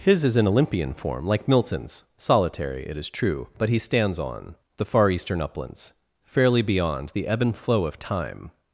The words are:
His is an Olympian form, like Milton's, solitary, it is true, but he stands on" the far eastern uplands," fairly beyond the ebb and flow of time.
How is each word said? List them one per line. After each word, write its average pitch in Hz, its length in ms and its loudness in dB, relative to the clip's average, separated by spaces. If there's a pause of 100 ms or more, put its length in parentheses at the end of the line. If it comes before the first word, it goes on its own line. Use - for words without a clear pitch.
His 190 220 4
is 117 100 2
an 110 120 6
Olympian 95 480 0
form, 67 320 -6
like 104 200 0
Milton's, 110 580 0 (120)
solitary, 76 720 0
it 76 100 -8
is 73 100 -8
true, 73 420 -4 (100)
but 113 100 0
he 117 80 2
stands 107 400 0
on" 62 380 -8 (220)
the 104 80 -2
far 104 260 4
eastern 90 300 -2
uplands," 71 520 -8 (280)
fairly 127 400 2
beyond 85 480 0
the - 180 -4
ebb 110 140 0
and 120 120 2
flow 110 300 0
of 76 140 -4
time. 69 520 -6 (240)